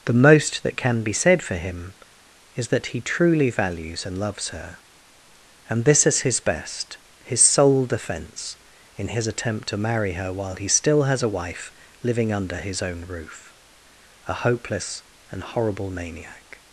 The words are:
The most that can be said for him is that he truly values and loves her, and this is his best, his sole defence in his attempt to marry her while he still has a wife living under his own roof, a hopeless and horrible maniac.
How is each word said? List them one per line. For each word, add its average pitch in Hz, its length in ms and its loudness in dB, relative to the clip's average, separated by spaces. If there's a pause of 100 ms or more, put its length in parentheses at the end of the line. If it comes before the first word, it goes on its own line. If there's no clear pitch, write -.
The - 80 2
most 147 500 6
that - 140 -2
can 117 260 0
be 107 100 -2
said 180 300 4
for - 120 -4
him 87 380 -8 (600)
is 123 140 -6
that 127 180 0
he 123 140 -6
truly 160 480 4
values 85 560 -2
and 92 120 -6
loves 101 320 -6
her, 82 300 -12 (920)
and 117 160 0
this 147 220 6
is - 140 2
his 131 180 0
best, - 580 -4 (260)
his - 180 -2
sole 139 440 6
defence 104 720 -8 (380)
in 101 140 -6
his 113 180 -2
attempt 107 420 -4
to 104 80 -4
marry 107 360 -2
her 92 200 -6
while 95 220 -6
he 98 120 -8
still 151 360 4
has 135 200 2
a 117 60 2
wife 87 440 -6 (300)
living 117 320 0
under 95 220 -2
his 92 260 -6
own 87 240 -6
roof, 85 480 -14 (760)
a 90 60 -4
hopeless - 680 -4 (280)
and 95 120 -8
horrible 104 460 -2
maniac. 82 720 -12 (120)